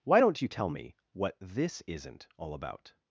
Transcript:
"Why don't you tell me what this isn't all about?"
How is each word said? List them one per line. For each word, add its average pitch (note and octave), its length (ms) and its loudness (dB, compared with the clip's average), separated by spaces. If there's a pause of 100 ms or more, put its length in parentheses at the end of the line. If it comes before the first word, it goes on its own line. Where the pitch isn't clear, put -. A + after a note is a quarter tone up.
"Why F#3+ 180 8
don't A3 220 6
you B2+ 60 0
tell G#2 220 -2
me B1+ 260 -8 (180)
what F#2+ 260 -2
this A2 480 -6
isn't - 400 -10 (100)
all D#2 160 -8
about?" - 400 -12 (180)